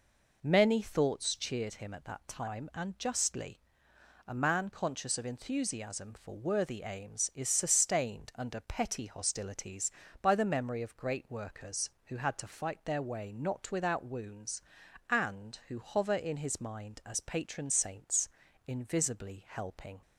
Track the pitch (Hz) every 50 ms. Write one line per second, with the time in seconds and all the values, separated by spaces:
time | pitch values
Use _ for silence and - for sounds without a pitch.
0 | _ _ _ _ _ _ _ _ - 143 175 196 214 220 226 226 208 - - 170
1 | 147 135 117 - - - - - - - 135 120 113 107 - - 107 98 98 90
2 | - - 101 - _ - - - 123 110 107 113 143 - - 160 180 196 190 _
3 | - 247 247 - - - - 127 110 90 - _ _ _ _ _ _ _ _ -
4 | - - - - _ - 127 123 135 151 170 185 190 202 - - - 156 135 -
5 | - 123 - - 117 123 123 123 - - 254 285 262 - - 110 107 104 98 -
6 | 98 107 110 - - - 101 104 117 170 202 208 185 - 123 104 - 110 98 98
7 | 101 107 107 110 - - _ 131 131 - - - - 165 - - - - 196 165
8 | 135 113 101 104 101 - - - 127 120 - 113 - - - - 233 - - -
9 | 117 101 - - - - - - 101 95 98 - - 98 95 98 - - - -
10 | - - - - - 190 196 202 214 202 165 131 123 123 123 117 117 113 - -
11 | - 131 131 135 - _ 127 110 104 92 - - - 98 98 - - - _ _
12 | _ - 127 120 135 143 - - - 107 - - 151 160 160 - _ - 151 147
13 | 139 120 120 110 104 101 104 113 139 185 - - - - 196 185 180 175 170 -
14 | - 123 131 123 107 104 104 104 107 - - - - - - - - - - -
15 | _ - 240 233 185 107 98 - - - 233 - - - 127 117 - - - 208
16 | 196 202 208 185 - 165 156 147 151 143 - - 120 113 110 107 104 107 107 -
17 | - 107 110 - - - - 165 170 - - - 143 139 - - - 98 95 104
18 | - - - - - - - _ - _ _ _ _ - 127 127 123 - - 165
19 | 151 131 117 101 98 98 95 98 - - - - 104 92 - - - - 95 92
20 | _ _ _